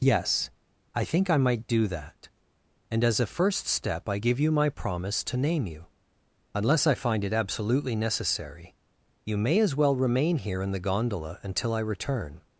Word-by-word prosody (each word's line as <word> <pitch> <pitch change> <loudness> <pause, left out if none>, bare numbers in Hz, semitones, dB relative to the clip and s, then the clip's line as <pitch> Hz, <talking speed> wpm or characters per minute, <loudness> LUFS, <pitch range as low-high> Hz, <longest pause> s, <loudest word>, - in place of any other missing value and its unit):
Yes, 125 -8 +3 0.5
I - - 0
think 185 +3 +1
I 165 - +5
might 125 -4 +2
do 115 -2 +3
that; 80 -6 -9 0.6
and 115 +1 0
as 120 -2 +4
a 120 - +2
first 185 - 0
step, - - -1
I 100 - -1
give 120 +5 +1
you 155 +2 +3
my 150 -1 +3
promise 100 -5 -3
to 125 - -2
name 150 -1 +1
you, 80 -2 -10 0.7
unless 140 +11 +3
I 150 - +7
find 115 -5 -1
it 100 - -3
absolutely 110 +4 0
necessary. 110 0 -2 0.5
You 105 -1 -2
may 140 - +3
as 210 -10 +3
well 140 -1 +3
remain 130 +6 +2
here 95 -4 -4
in 95 0 -3
the 95 - -2
gondola 95 -3 -2
until 100 +4 -1
I 110 - 0
return." 110 - -4
115 Hz, 180 wpm, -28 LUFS, 100-140 Hz, 0.7 s, I